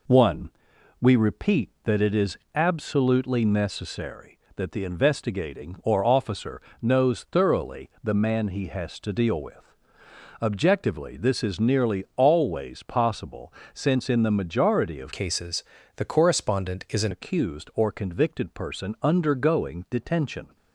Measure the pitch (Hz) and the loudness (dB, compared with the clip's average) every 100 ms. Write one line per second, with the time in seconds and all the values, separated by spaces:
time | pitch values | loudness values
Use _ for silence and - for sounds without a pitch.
0 | - 127 110 76 73 _ _ _ _ _ | 6 6 6 2 -10 _ _ _ _ _
1 | 120 127 107 - - 185 101 _ - 107 | 4 6 4 2 0 2 0 _ -2 2
2 | 104 104 101 - _ 151 170 165 - 143 | 2 2 -2 -4 _ -2 0 -2 -2 0
3 | 127 127 127 123 110 104 101 - 95 - | 4 2 2 0 2 2 0 -4 -10 -8
4 | 76 - - _ _ - 92 110 95 87 | -10 -10 -20 _ _ -8 -6 -4 -4 2
5 | 139 143 - 95 78 69 78 92 - 101 | 2 2 -4 -6 -6 -8 -12 -6 0 2
6 | 107 131 - 98 - 64 - - 117 131 | 4 2 0 -8 -8 -12 -18 -6 0 2
7 | 131 117 - 170 190 107 65 67 65 _ | 2 0 -2 0 2 0 -2 -10 -16 _
8 | 113 101 110 113 107 95 90 98 85 - | -2 0 2 0 -2 -4 -6 -6 -8 -8
9 | 110 98 117 82 69 - _ _ _ _ | -6 0 0 0 -6 -16 _ _ _ _
10 | - - - - 113 101 170 196 113 78 | -20 -20 -20 -4 -4 0 2 2 0 -4
11 | 69 64 113 127 107 90 117 135 120 98 | -12 -2 -2 0 -4 0 0 2 0 -2
12 | - - 135 170 127 76 65 - - 123 | -4 2 4 4 0 -4 -8 -14 -6 0
13 | 117 110 76 - - - - - 143 131 | 0 -2 -12 -14 -16 -20 -20 -4 0 0
14 | - 120 113 104 87 101 180 208 95 71 | 2 2 4 2 0 2 2 2 -2 -6
15 | 65 - 92 - 87 - - - _ - | -10 -6 -4 -4 -6 -8 -10 -20 _ -8
16 | 107 - 170 165 - 98 92 92 - 104 | 0 4 4 2 0 -2 -2 -6 -4 -2
17 | 104 92 - 175 104 76 - - 107 - | -2 -4 -4 -2 -2 -4 -8 -2 -2 -2
18 | 95 87 160 - 95 - 80 - 98 - | -6 -2 -2 -2 -8 -6 -8 -6 -8 -2
19 | 143 180 156 135 147 160 71 82 - 120 | 0 2 2 0 0 0 -4 -8 -6 -6
20 | - 170 143 76 - _ _ | -2 -2 -2 -6 -14 _ _